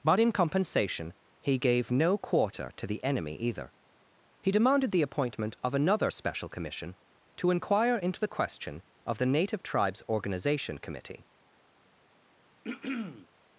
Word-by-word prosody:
But 160 +7 +6
in 230 +1 +6
compensation 170 - +1 0.3
he 135 -2 +1
gave 125 -2 +2
no 160 +11 +4
quarter - - 0
to - - -5
the 105 +1 -5
enemy 105 - -1
either. 115 - -4 0.7
He 195 - +2
demanded 260 +5 +5
the 180 -3 +3
appointment 120 -7 -2
of 125 +2 -1
another 175 +10 +3
special - - -3
commission - - -7 0.4
to 180 - +2
inquire 205 +7 +3
into 180 -4 -2
the 210 - -2
question 75 +3 -4 0.2
of 115 -2 -2
the 125 - +2
Native 175 +9 +1
Tribes 95 0 0
Organization 110 +6 -1
Committee. - - -11
145 Hz, 135 wpm, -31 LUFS, -, 0.7 s, But